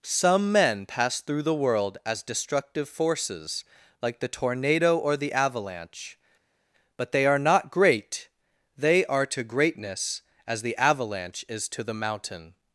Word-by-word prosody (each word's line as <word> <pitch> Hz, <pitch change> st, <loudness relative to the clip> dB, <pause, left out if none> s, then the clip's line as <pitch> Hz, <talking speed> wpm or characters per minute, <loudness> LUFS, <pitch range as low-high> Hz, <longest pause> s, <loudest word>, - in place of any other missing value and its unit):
Some 190 Hz, +3 st, +3 dB
men 145 Hz, -, +4 dB
pass 120 Hz, +4 st, -1 dB
through 150 Hz, 0 st, -4 dB
the 160 Hz, +1 st, +1 dB
world 110 Hz, -9 st, 0 dB
as 110 Hz, -3 st, -3 dB
destructive 140 Hz, +4 st, -3 dB
forces, 160 Hz, -, -3 dB, 0.4 s
like 120 Hz, 0 st, -4 dB
the 125 Hz, -, -3 dB
tornado 145 Hz, +8 st, +2 dB
or 145 Hz, -2 st, +1 dB
the 145 Hz, 0 st, -4 dB
avalanche, 100 Hz, -11 st, -3 dB, 0.8 s
but 125 Hz, 0 st, -6 dB
they 135 Hz, 0 st, +4 dB
are 140 Hz, 0 st, +5 dB
not 165 Hz, +7 st, +4 dB
great; 180 Hz, -, +3 dB, 0.5 s
they 160 Hz, +6 st, +4 dB
are 135 Hz, 0 st, +1 dB
to 130 Hz, -2 st, -3 dB
greatness 115 Hz, -, -1 dB, 0.2 s
as 115 Hz, -1 st, -4 dB
the 120 Hz, -1 st, -4 dB
avalanche 105 Hz, -11 st, 0 dB
is 110 Hz, -2 st, -4 dB
to -, -, -7 dB
the 115 Hz, -, -6 dB
mountain. 95 Hz, -6 st, -7 dB
130 Hz, 145 wpm, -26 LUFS, 110-150 Hz, 0.8 s, are